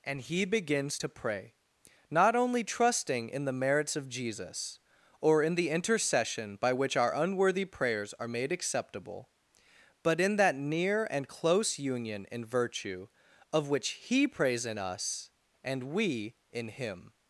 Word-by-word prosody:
And 140 -1 -5
He 170 - 0
begins 150 -10 0
to - - -4
pray, - - -6 0.5
not 185 +9 +6
only 245 -1 +3
trusting 235 - +2
in 140 +4 -5
the 135 - -1
merits 140 +4 +1
of 135 -3 -6
Jesus, 120 -4 -6 0.4
or 155 -1 +6
in 160 +3 +2
the 175 -1 +2
intercession 145 - +1
by 125 +5 +2
which 135 +1 0
our 120 - +3
unworthy 190 +4 +2
prayers 115 - -2
are 120 - -6
made 120 +7 -2
acceptable, 180 - -4 0.7
but 165 +1 +3
in 200 +3 +3
that 200 -7 +6
near 175 +10 0
and 140 -2 -3
close 175 - +2
union 120 -7 -5
in 120 0 -8
virtue 115 -5 -3 0.4
of 155 -2 +1
which 140 -2 +1
He 270 +5 +2
prays 120 - 0
in 110 -2 -5
us 95 -2 -4 0.3
and 130 0 -4
we 130 - -2
in 120 -1 -7
Him. 105 - -9
140 Hz, 155 wpm, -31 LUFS, 120-180 Hz, 0.7 s, not